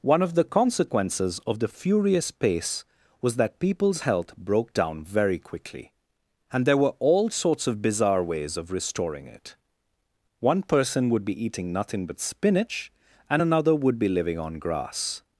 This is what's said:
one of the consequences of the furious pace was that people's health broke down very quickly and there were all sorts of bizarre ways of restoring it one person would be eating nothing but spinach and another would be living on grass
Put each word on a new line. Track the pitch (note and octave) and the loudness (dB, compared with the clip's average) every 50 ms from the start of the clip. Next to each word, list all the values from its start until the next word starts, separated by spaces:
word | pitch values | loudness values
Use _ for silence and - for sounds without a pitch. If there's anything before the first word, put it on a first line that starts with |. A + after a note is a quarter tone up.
one | - B2+ D3+ E3+ F#3 | 4 4 4 4 4
of | F3 E3 | 2 2
the | E3+ D#3+ | 0 0
consequences | - - G3+ B3 B3 - - E3+ - - G#2+ G2 F2+ - - F#2+ F#2 F2 - _ | 2 2 2 2 2 2 0 -2 0 0 -2 0 -2 -2 -2 -2 -2 -2 -4 _
of | - A2 A2 | -6 -2 -2
the | A#2 | -4
furious | G#2 - - - F3+ - G#3+ G3+ G3+ F#3+ F3 - - | -6 -6 -6 -2 0 0 2 2 2 2 0 0 -4
pace | - _ - A2 F2 E2+ - - - - - _ _ _ _ _ _ _ | -4 _ 0 0 0 0 -4 -6 -8 -8 -10 _ _ _ _ _ _ _
was | - B2 A2+ | -2 -2 2
that | B2+ A#2 G#2+ _ _ | 2 0 0 _ _
people's | F3 F#3+ G3 _ G3+ G3+ F#3 D#3 | -2 -2 0 _ 0 0 0 0
health | - C3 G2+ F2 E2+ - - | -2 0 0 0 -2 -6 -14
broke | - F#2 F#2+ G2+ A2 A#2 - | -12 -4 0 0 0 0 0
down | _ G#2 F2+ D#2+ D#2+ D#2+ | _ -2 0 0 -2 -8
very | D#2 E2+ G2 G#2+ G#2 G2 F#2 E2 | -12 -2 0 0 2 2 0 -2
quickly | _ - - D#2+ _ - - B1 - - _ _ _ _ _ _ _ _ _ _ _ _ | _ -12 -14 -14 _ -14 -16 -16 -16 -18 _ _ _ _ _ _ _ _ _ _ _ _
and | - B2+ B2 | -4 0 2
there | C#3+ C#3+ | 2 4
were | C#3 C#3 C3+ - _ | 4 2 0 0 _
all | B2+ C#3+ E3+ G3 G#3+ A3+ | 2 4 4 4 2 -2
sorts | - - - F3 D3+ - - | -4 -2 0 0 0 0 -2
of | C3+ A2+ G#2 | -4 -4 0
bizarre | G#2 A2 G#2+ G#2 A2 G2+ G2 F#2 | -2 -2 0 2 2 2 2 2
ways | F2+ E2+ E2 D#2 D2 D2+ D#2 | 0 -2 -2 -4 -4 -6 -6
of | E2+ E2 E2+ | -8 -8 -6
restoring | F#2 F2+ - - - - F2+ E2 D2+ C#2+ C#2 | -6 -6 -6 -6 -4 -4 -4 -4 -6 -8 -12
it | B1 A1+ - _ - - _ _ _ _ _ _ _ _ _ _ _ _ _ _ _ _ _ | -16 -20 -20 _ -20 -20 _ _ _ _ _ _ _ _ _ _ _ _ _ _ _ _ _
one | A2+ B2 D#3+ F#3+ | 0 2 2 2
person | F#3 - D#3+ C#3+ C3+ - - C3+ B2+ A#2+ | 0 2 2 2 2 2 0 0 2 2
would | A#2 A2 G2 | 2 2 0
be | G#2+ F#2+ - A#2 | -2 -4 -4 -4
eating | A2+ - - F2+ F2 | -6 -4 -6 -6 -4
nothing | F2 F#2+ G#2 - - G2+ F2+ | -4 -4 -4 -4 -4 -6 -6
but | E2 F2 - | -6 -8 -8
spinach | - - - _ - G#3 G3 F3+ A#3 - - - - - _ _ _ _ _ _ _ _ | -8 -10 -6 _ 2 2 2 2 0 -2 -8 -12 -12 -14 _ _ _ _ _ _ _ _
and | D3 D#3 | 2 2
another | E3+ E3 D#3+ D#3+ D3+ D#3+ D#3+ | 4 4 2 4 4 4 2
would | D3+ C3+ C3 B2 | 4 4 2 2
be | A#2 A2 G2 | 2 0 2
living | F#2 F2+ E2 F2 E2 | 2 0 0 0 -2
on | E2 D#2+ D#2+ D#2+ | -4 -6 -6 -8
grass | D#2 - E2+ E2 D2 B1 - - - - - - - _ _ _ | -6 -4 -4 -4 -4 -4 -6 -8 -8 -8 -8 -8 -10 _ _ _